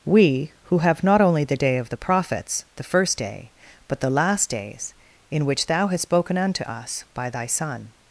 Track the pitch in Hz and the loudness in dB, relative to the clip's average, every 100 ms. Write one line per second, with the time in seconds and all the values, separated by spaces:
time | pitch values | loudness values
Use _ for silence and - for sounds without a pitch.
0 | - 208 180 131 147 _ - 175 170 160 | 6 6 6 4 -4 _ -2 2 2 2
1 | 190 208 190 160 143 139 139 127 117 117 | 4 6 6 4 0 0 2 0 -4 -8
2 | - 185 175 104 - - - - - 180 | -2 -2 0 -6 -4 -10 -10 -18 -2 0
3 | 185 - 104 104 - _ - - - - | 0 -2 -6 -10 -18 _ -20 -20 -10 -4
4 | 131 135 175 202 - 117 101 - - _ | 0 0 0 0 -2 -4 -8 -14 -16 _
5 | _ _ _ 151 143 139 - 165 202 180 | _ _ _ -2 0 -2 0 0 0 -2
6 | - 175 170 185 190 180 - 113 120 - | 0 0 0 -2 -2 -4 -6 -10 -10 -12
7 | - - 123 123 120 - 156 117 110 _ | -12 -8 -8 -6 -4 -4 -4 -8 -12 _
8 | _ | _